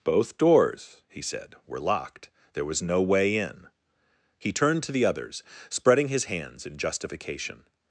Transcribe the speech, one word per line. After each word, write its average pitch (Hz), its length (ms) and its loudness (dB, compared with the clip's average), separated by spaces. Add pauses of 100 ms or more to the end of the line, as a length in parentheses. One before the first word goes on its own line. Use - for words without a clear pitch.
"Both 87 340 0
doors," 143 680 2
he - 140 -16
said, - 340 -10 (120)
"were 64 120 -10
locked. 80 500 -4 (240)
There 71 120 -4
was 78 160 -4
no 90 200 0
way 98 360 2
in" 95 300 -6 (720)
He 107 120 -2
turned 151 320 0
to - 80 -10
the 131 140 2
others, 65 380 -4 (260)
spreading 131 380 4
his 135 160 -2
hands 69 420 -10
in 73 120 -12
justification. - 920 -8 (240)